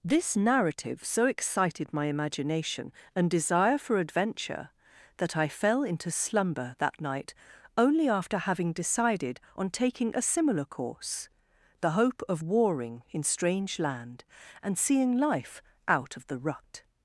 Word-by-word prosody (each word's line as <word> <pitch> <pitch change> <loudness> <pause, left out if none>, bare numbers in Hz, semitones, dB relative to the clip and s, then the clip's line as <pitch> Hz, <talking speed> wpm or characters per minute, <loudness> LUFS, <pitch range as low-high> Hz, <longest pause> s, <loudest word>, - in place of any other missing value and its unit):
This 315 -2 +2
narrative 220 - +2
so 230 +2 +3
excited 185 - 0
my 150 -1 -1
imagination 150 +2 -3 0.2
and 180 -2 +3
desire 175 - +4
for 225 -7 0
adventure 180 +5 -3 0.5
that 175 -2 -2
I 155 0 +3
fell 215 - +2
into 170 - -4
slumber 160 - 0
that 145 - -1
night 135 -2 -6 0.4
only 285 +5 +5
after 200 -1 0
having 180 -2 -1
decided 175 - 0 0.2
on 190 -1 -3
taking 250 0 -1
a 250 - 0
similar 275 - +3
course, 130 -3 -6 0.5
the 170 - +2
hope 235 +8 +2
of 165 -4 -2
warring 160 - +1
in 155 -2 -4
strange 185 +4 +1
land 125 -5 -5 0.4
and 195 -3 -3
seeing 260 -3 +4
life 300 +2 0 0.3
out - - +2
of - - -18
the - - -6
rut. - - -7
180 Hz, 140 wpm, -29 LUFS, 155-230 Hz, 0.5 s, only